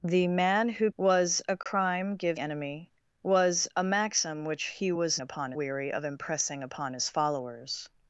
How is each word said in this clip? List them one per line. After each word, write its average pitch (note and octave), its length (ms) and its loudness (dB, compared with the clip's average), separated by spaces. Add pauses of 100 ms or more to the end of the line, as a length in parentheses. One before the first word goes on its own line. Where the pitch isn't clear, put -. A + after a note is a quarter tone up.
The F3+ 240 4
man F#3 420 4
who A3 280 2
was F#3 500 4
a F#3+ 120 -2
crime F#3+ 580 0
gives E3+ 240 0
enemy,' D3 540 -6 (300)
was F#3 520 4
a F#3 80 2
maxim F#3+ 600 0
which D#3 220 -2
he F#3+ 260 0
was E3+ 300 0
upon C3 320 -6
weary C#3 400 -4
of D3 120 -4
impressing C#3+ 580 -4
upon C3 320 -8
his - 160 -4
followers. C3 800 -4 (180)